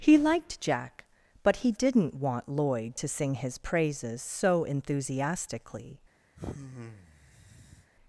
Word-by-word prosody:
He 305 0 +10
liked 315 +2 +1
Jack, - - -3 0.4
but 200 -1 +5
he 245 +4 +2
didn't 240 - +3
want 135 -2 -3
Lloyd 130 -5 -1
to - - -4
sing 145 -1 -1
his 130 0 -6
praises 140 -8 -2
so 175 0 +2
enthusiastically. 140 -2 -4
145 Hz, 105 wpm, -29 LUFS, 135-200 Hz, 0.4 s, He